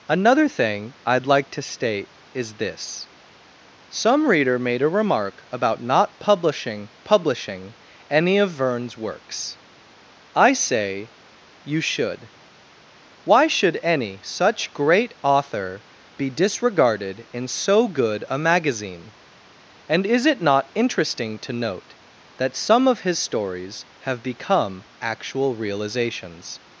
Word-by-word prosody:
Another 235 - +5
thing 110 - -3
I'd 125 +1 +2
like 140 0 +3
to 145 - -7
state 105 -7 -4 0.2
is 115 -4 -7
this: - - -7 0.8
Some 275 +8 +2
reader 140 - +4
made 125 0 -2
a 150 - +4
remark 200 - -1
about - - -1
not - - +2
publishing 140 - 0
publishing 120 - 0 0.3
any 170 +7 +4
of 205 -1 +4
Verne's 125 -6 -3
works. 110 - -8 0.8
I 235 +7 +7
say 105 - -1 0.5
you 150 +3 -3
should. - - -3 0.9
Why - - +7
should 305 - +2
any 125 -13 -1
such 210 +5 0
great 170 +11 +3
author 140 -9 0 0.3
be 135 -1 -3
disregarded 125 - +1
in 125 +1 -7
so 205 - +3
good 115 - -2
a 135 - -2
magazine? 135 - -1 0.7
And 170 +5 +2
is 240 +5 +2
it 310 - +3
not 140 -4 +3
interesting 155 - -1
to 130 - -9
note 120 -1 -6 0.4
that 130 0 -2
some 235 - +4
of 250 -4 +3
his 180 -2 -1
stories 95 0 -5
have 130 -3 -5
become 120 - -1 0.2
actual 130 +4 -3
realizations? 105 -4 -5
135 Hz, 120 wpm, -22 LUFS, -, 0.9 s, I